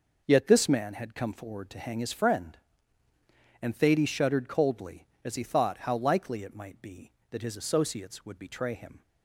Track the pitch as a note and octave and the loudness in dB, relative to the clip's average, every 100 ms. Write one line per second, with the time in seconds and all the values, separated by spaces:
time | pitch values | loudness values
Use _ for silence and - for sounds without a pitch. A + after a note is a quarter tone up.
0 | _ _ - C#3 - A#3 - B2+ G#2 G#2 | _ _ 4 4 8 6 6 0 -2 -10
1 | A2+ - A2+ G2 A#2 G#2 F#2+ G2 A#2+ A2+ | -10 -4 -6 -6 -10 -10 -12 -10 -8 -4
2 | A#2 - A3+ B2+ E2 - _ _ _ _ | -6 0 2 2 -4 -18 _ _ _ _
3 | _ _ _ _ _ _ A#2+ A2+ D3+ D#3 | _ _ _ _ _ _ -8 2 4 6
4 | D3 - C#3 C#3 B2 - C#3 A2 F2+ - | 2 2 2 2 0 0 0 0 -10 -14
5 | _ _ B2 B2+ A2+ D3+ A2 F#2 - A#2+ | _ _ -10 -8 0 2 0 -2 -4 0
6 | B2+ F#3 - A2+ G2 G#2+ G2 - A2 F#2 | 2 0 -2 -8 -8 -12 -16 -14 -16 -16
7 | - _ _ A2+ A#2 G#2+ - D#3+ D#3 G#2+ | -20 _ _ -8 -8 -8 0 0 0 -4
8 | F#2+ - G#2+ F2+ F#2 - B2 G#2+ F#2 F2+ | -12 -16 -16 -14 -14 -8 -6 -6 -14 -20
9 | _ _ | _ _